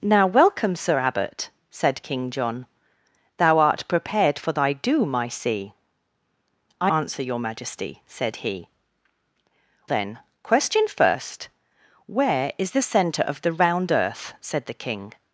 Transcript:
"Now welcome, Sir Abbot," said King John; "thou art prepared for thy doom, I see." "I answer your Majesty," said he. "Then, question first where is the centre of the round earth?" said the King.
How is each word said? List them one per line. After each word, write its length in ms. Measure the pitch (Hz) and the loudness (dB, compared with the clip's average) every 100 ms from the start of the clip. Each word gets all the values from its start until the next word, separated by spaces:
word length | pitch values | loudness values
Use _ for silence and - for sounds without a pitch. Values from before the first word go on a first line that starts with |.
"Now 220 | 208 208 | 4 4
welcome, 500 | 190 214 381 - 202 | 6 6 6 4 -2
Sir 220 | 175 - 143 | -2 0 0
Abbot," 540 | 131 101 95 - - _ _ | 0 -2 -4 -6 -14 _ _
said 340 | - 151 131 | 0 0 0
King 300 | - 135 127 | -6 -6 -4
John; 360 | 131 120 120 127 _ _ _ _ _ _ - | -4 -4 -4 -12 _ _ _ _ _ _ 0
"thou 220 | 165 160 | 4 6
art 240 | 151 - - | 4 2 -2
prepared 500 | 170 - 214 165 143 | -2 -2 2 2 2
for 140 | - | -4
thy 200 | 147 139 | 0 0
doom, 400 | 143 240 302 170 | 0 0 0 0
I 140 | 123 120 | 0 -4
see." 460 | - - 107 101 _ _ _ _ _ _ _ _ _ _ _ | -4 -4 -4 -6 _ _ _ _ _ _ _ _ _ _ _
"I 120 | 185 | 0
answer 320 | 156 151 - | 0 -2 -6
your 160 | 127 120 | -4 -4
Majesty," 640 | 117 113 117 - 98 - _ | -4 -6 -12 -8 -10 -10 _
said 320 | - 120 - | -6 -4 -4
he. 300 | 117 95 - _ _ _ _ _ _ _ _ _ _ _ | -6 -6 -12 _ _ _ _ _ _ _ _ _ _ _
"Then, 340 | - 123 101 113 _ _ | -4 -4 -4 -12 _ _
question 440 | - 247 - 440 427 | 2 2 2 0 0
first 640 | - 95 127 - - - _ _ _ _ _ - | 4 2 2 -6 -16 -18 _ _ _ _ _ -6
where 460 | 208 269 139 135 - | -2 0 0 -2 -4
is 120 | 190 | -2
the 120 | 269 | -2
centre 400 | - 208 175 156 | 0 2 2 0
of 180 | - 143 | -4 -2
the 100 | 170 | -4
round 400 | 165 175 175 180 | 2 2 2 0
earth?" 440 | 139 95 104 - - | 2 0 -4 -16 -16
said 280 | - 151 123 | -6 -6 -6
the 60 | |
King. 420 | - 131 104 101 - _ | -10 -8 -8 -10 -18 _